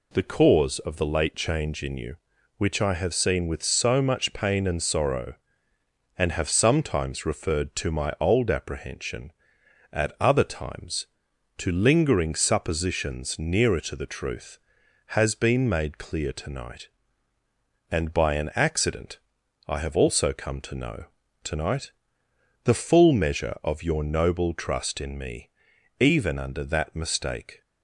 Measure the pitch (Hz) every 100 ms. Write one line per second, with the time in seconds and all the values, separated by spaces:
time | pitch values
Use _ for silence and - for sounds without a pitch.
0 | _ - - - 156 87 67 - - 78
1 | 76 78 78 - - 80 78 76 69 67
2 | 60 - _ _ _ _ 101 - 101 85
3 | 90 - - 92 85 80 - - 120 131
4 | 131 131 - - 101 101 95 85 - 82
5 | 73 64 60 - _ _ _ _ _ _
6 | _ - 90 82 78 - 110 147 - 73
7 | 67 65 80 - - 73 73 - 87 80
8 | 73 - 82 123 117 67 - 69 65 67
9 | - 58 67 _ _ _ _ _ _ -
10 | 76 - 113 139 - - 64 - 80 -
11 | - _ _ _ _ - 98 87 110 165
12 | 147 101 80 78 - 107 - 78 90 -
13 | 73 64 67 - 80 92 117 82 - 69
14 | 69 - 69 58 - - _ _ _ _
15 | _ - 110 - 113 123 127 82 78 -
16 | - 82 69 - - 67 60 - - _
17 | _ _ _ _ _ _ _ _ _ 82
18 | 80 80 78 76 76 - 151 - 90 -
19 | - - _ _ _ _ - 76 80 82
20 | 160 - 71 69 - 69 - 67 60 53
21 | - _ _ _ - 78 82 139 - _
22 | _ _ _ _ _ _ - 117 - 165
23 | 170 123 76 73 58 - 80 76 82 78
24 | 76 80 85 85 87 78 - 65 - -
25 | 69 69 65 58 - _ _ _ _ _
26 | 135 170 90 69 67 67 69 78 - 80
27 | 80 - 67 60 - - _ _